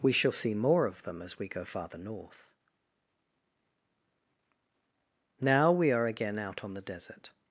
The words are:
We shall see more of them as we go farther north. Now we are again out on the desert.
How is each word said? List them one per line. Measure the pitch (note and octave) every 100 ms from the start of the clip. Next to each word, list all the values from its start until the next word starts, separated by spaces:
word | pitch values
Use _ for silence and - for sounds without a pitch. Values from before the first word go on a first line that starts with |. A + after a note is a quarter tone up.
We | C3+
shall | B2 C3+
see | - A2+
more | G#2 B2 F3
of | A#2 F2
them | - E2+
as | F2+ -
we | G2
go | F#2
farther | F2 - E2+ E2+
north. | G2 G#2+ E2 - _ _ _ _ _ _ _ _ _ _ _ _ _ _ _ _ _ _ _ _ _ _ _ _ _ _ _ _ _ _
Now | C3+ C3+ D#3
we | F3 D#3+
are | A#2
again | A#2 A2 G#2+ G#2
out | G2+ F#2+
on | G#2
the | G2
desert. | F#2+ F2+ - - - _ _